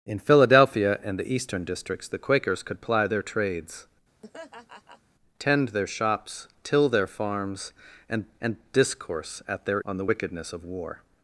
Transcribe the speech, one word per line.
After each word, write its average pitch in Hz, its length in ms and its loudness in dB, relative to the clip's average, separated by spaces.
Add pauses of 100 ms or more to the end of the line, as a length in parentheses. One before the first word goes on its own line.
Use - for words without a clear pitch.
In 107 100 -6
Philadelphia 127 840 6
and 95 160 -4
the - 140 -4
eastern 104 300 -4
districts - 440 -6
the 95 100 -6
Quakers 123 460 0
could - 180 -10
ply 110 240 2
their 101 160 0
trades, 92 640 -6 (1500)
tend 143 300 0
their 101 180 -2
shops, - 600 -4 (160)
till 147 240 2
their 107 200 2
farms, 101 680 -6 (360)
and 110 160 -2 (160)
and 113 160 -4 (160)
discourse - 760 0
at 98 180 -6
their 101 200 0
on 95 140 -6
the 95 80 -4
wickedness 92 500 -4
of 85 100 -12
war. 85 380 -10 (220)